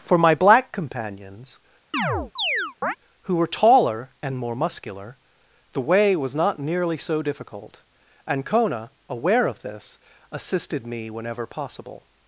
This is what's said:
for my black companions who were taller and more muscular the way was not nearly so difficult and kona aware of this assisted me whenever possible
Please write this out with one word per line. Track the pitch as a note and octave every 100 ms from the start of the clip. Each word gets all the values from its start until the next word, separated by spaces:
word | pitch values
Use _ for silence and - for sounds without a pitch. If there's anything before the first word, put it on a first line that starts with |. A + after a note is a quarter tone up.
for | - F3
my | E3
black | D#3 F#3+ A#3 -
companions | - C#3+ B2+ G#2+ G2 G2 G2 C3 - _ _ _ D5+ D#5 G#4 - - E5 F#4 F#4 - - - _ _
who | - E3+
were | E3+
taller | - A3 B3+ C#3+ A2 B2+ _
and | C#3+ C3
more | A#2+ A#2
muscular | D#3+ - - G2 G#2 C3+ _ _ _ _ _
the | C#3
way | B2+ F#3+ G#3 F3+
was | C3+ C#3
not | F3+ -
nearly | C#3+ F3 F3 D#3+
so | - D#3
difficult | D3 C#3 - G#2 A2 - _ _ _ _ -
and | C#3 C3
kona | A3 G#3+ A#2 A2+ _ -
aware | B2 D3 A#3 F3+
of | A2
this | - G#2+ - - _ - _
assisted | D3 - F3+ - D3 A#2
me | A#2 A2
whenever | A2 A#2 A#2 A2+
possible | - C3+ - A2+ G#2+ _ _